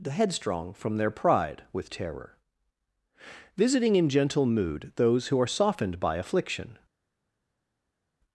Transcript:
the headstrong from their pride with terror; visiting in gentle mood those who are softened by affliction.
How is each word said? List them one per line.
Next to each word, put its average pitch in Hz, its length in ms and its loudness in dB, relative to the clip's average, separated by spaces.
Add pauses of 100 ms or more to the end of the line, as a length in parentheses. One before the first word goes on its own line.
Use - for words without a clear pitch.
the 139 100 -6
headstrong 113 600 -2
from 107 240 -4
their 107 140 2
pride 101 600 2
with - 200 -6
terror; 78 480 -10 (1160)
visiting 233 400 4
in 170 140 4
gentle 139 380 2
mood 90 480 -2
those 120 320 2
who 135 120 2
are 123 60 2
softened 113 540 -2
by 82 180 0
affliction. 104 640 -4 (1600)